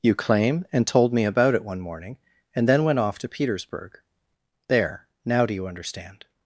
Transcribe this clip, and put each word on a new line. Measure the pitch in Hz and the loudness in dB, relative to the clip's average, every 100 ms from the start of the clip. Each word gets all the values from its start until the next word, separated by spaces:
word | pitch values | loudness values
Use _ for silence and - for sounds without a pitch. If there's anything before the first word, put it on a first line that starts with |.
You | 117 | 4
claim | 101 - 107 110 160 - | 2 2 2 2 0 -2
and | 131 113 | 0 2
told | 127 120 | 4 4
me | 120 | 2
about | 107 110 131 | 0 2 2
it | 120 | 2
one | 104 92 | -4 -8
morning, | 90 82 92 131 _ _ _ | -8 -12 -14 -18 _ _ _
and | 131 117 | 0 4
then | 139 | 4
went | 156 131 | 4 0
off | 107 - | -2 -4
to | - | -12
Petersburg. | - 135 95 - 87 98 - _ _ _ _ _ _ - | -6 -4 -4 -8 -12 -14 -20 _ _ _ _ _ _ 0
There, | 123 85 - _ _ | 2 2 -6 _ _
now | 117 120 | -2 0
do | 117 | 0
you | 98 92 | -2 -8
understand?" | 90 87 - 82 98 - _ | -10 -12 -12 -16 -20 -20 _